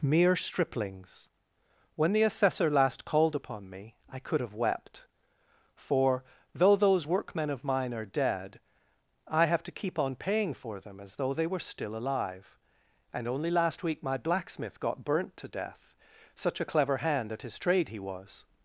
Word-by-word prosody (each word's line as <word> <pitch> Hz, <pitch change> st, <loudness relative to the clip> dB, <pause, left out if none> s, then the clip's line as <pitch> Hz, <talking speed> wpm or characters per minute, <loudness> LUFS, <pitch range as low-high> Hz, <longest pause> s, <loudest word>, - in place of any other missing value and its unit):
Mere 170 Hz, +6 st, +6 dB
striplings. 105 Hz, -, -3 dB, 0.7 s
When 160 Hz, +5 st, +3 dB
the 215 Hz, +1 st, +5 dB
Assessor 200 Hz, -7 st, +4 dB
last 135 Hz, -3 st, +3 dB
called 155 Hz, 0 st, +3 dB
upon 105 Hz, -8 st, -6 dB
me 100 Hz, +5 st, -14 dB
I 130 Hz, -, -10 dB
could -, -, 0 dB
have 115 Hz, -4 st, -6 dB
wept; 115 Hz, +2 st, -2 dB, 0.7 s
for, 130 Hz, -2 st, +2 dB, 0.3 s
though 200 Hz, +4 st, +7 dB
those 190 Hz, -6 st, +4 dB
workmen 165 Hz, -3 st, -1 dB
of 140 Hz, -2 st, -4 dB
mine 130 Hz, -3 st, 0 dB
are 110 Hz, -1 st, -4 dB
dead, 100 Hz, -, -2 dB, 0.7 s
I 160 Hz, +2 st, +4 dB
have 170 Hz, 0 st, +1 dB
to -, -, -8 dB
keep 190 Hz, -3 st, -6 dB
on 135 Hz, -1 st, +1 dB
paying 200 Hz, -, 0 dB
for 110 Hz, -7 st, -9 dB
them 100 Hz, -1 st, -15 dB
as 100 Hz, 0 st, -12 dB
though 135 Hz, -1 st, -1 dB
they 160 Hz, +3 st, 0 dB
were 185 Hz, +1 st, -3 dB
still 110 Hz, -7 st, -5 dB
alive! 110 Hz, -7 st, -4 dB, 0.6 s
And 120 Hz, -, -4 dB
only 140 Hz, +7 st, -1 dB
last 170 Hz, 0 st, +2 dB
week 160 Hz, -2 st, -2 dB
my 135 Hz, 0 st, -1 dB
blacksmith 170 Hz, +7 st, -3 dB
got -, -, -3 dB
burnt -, -, 0 dB
to -, -, -10 dB
death! -, -, -9 dB, 0.4 s
Such -, -, -2 dB
a -, -, -1 dB
clever 140 Hz, -3 st, +2 dB
hand 135 Hz, -9 st, 0 dB
at 110 Hz, -, -7 dB
his 120 Hz, -4 st, -7 dB
trade 180 Hz, -2 st, +3 dB
he 110 Hz, -, -9 dB
was!" 95 Hz, 0 st, -9 dB
135 Hz, 175 wpm, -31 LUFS, 115-170 Hz, 0.7 s, though